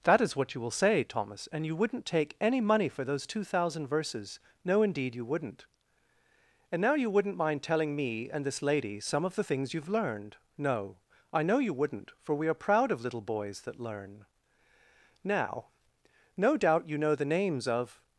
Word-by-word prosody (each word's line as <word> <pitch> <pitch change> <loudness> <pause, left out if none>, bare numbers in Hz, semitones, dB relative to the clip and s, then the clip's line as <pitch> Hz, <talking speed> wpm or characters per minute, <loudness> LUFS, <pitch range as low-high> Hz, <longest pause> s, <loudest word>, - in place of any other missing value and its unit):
That 220 - +8
is 220 - +1
what 135 -2 -2
you 130 - -6
will 120 0 -4
say, 195 - +5
Thomas, 105 -4 -6
and 155 -1 -4
you 160 +1 -3
wouldn't 240 +6 -1
take 160 -4 0
any 230 +5 +4
money 215 -3 +4
for 135 - -6
those 140 0 -3
two 215 +3 -4
thousand 170 -4 -1
verses, 145 -8 -3 0.3
no 190 +4 +5
indeed 140 - +1
you 120 0 -7
wouldn't. 145 +4 -5 1.1
And 170 - -1
now 260 +8 +5
you 260 -7 +1
wouldn't 205 0 +2
mind 155 -3 0
telling 160 -1 +1
me 120 -5 -3
and 145 -2 -4
this 140 -1 -3
lady 140 -8 0
some 145 - 0
of 185 0 -3
the 210 - +1
things 135 - -2
you've 165 +2 -5
learned, 110 - -2 0.2
no, 115 -10 -2 0.4
I 160 - +3
know 205 +10 +4
you 245 -10 +1
wouldn't, 130 -7 -3
for 150 - 0
we 155 +2 -1
are 160 - +3
proud 220 +10 +3
of - - -2
little 120 -2 -5
boys 105 -2 -5
that - - -11
learn. 105 -3 -10 1.0
Now, - - -1 0.7
no 255 +10 +5
doubt 160 - +4
you 150 -1 -3
know 150 0 +3
the 145 0 -2
names 160 -5 0
of 120 0 -2
150 Hz, 200 wpm, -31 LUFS, 125-190 Hz, 1.1 s, That